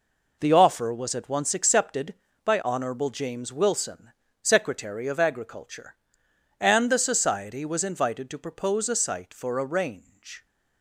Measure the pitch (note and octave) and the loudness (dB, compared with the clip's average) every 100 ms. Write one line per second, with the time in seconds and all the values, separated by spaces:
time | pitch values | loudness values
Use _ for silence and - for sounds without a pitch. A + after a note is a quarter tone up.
0 | _ _ _ _ D3+ D#3 F#3 - A#2 A#2 | _ _ _ _ 4 8 8 6 -6 -4
1 | B2 B2+ - C#3 D3 F#3 - A#3 - C3+ | -4 -6 -4 -4 -2 0 4 4 2 -6
2 | D3+ - _ _ - G#3+ A#2+ B2 B2+ B2 | -6 -12 _ _ 0 0 0 -2 -4 -4
3 | C#3+ A#2+ C3 A#2+ B2 C3 G3+ F3 - F2 | -4 -4 -6 -6 -10 0 2 2 -6 -10
4 | G#2 _ _ _ - G#3+ - B2 G#2+ G#2+ | -20 _ _ _ 2 4 2 -6 -8 -6
5 | C3 C#3 E3 B2 A2+ G2+ - - - _ | -6 0 0 0 -12 -14 -16 -18 -18 _
6 | _ _ _ _ _ _ G3 A3 A#3+ A#3+ | _ _ _ _ _ _ 4 4 4 2
7 | - A#3+ - G2+ G#2 B2 D3+ E3 F#3+ E3+ | 2 0 0 -2 -6 -10 -6 -4 -4 -2
8 | B2+ A2+ C3 C#3+ E3+ - G3 G#3 A3 A#3 | -2 -2 -10 -10 -12 -4 -2 0 0 -2
9 | - F2+ F#2 - B2+ B2 C3+ F3 E3 G2 | -2 -4 -8 -8 -4 -2 -2 -2 -4 -8
10 | _ _ - - _ _ _ _ | _ _ -20 -20 _ _ _ _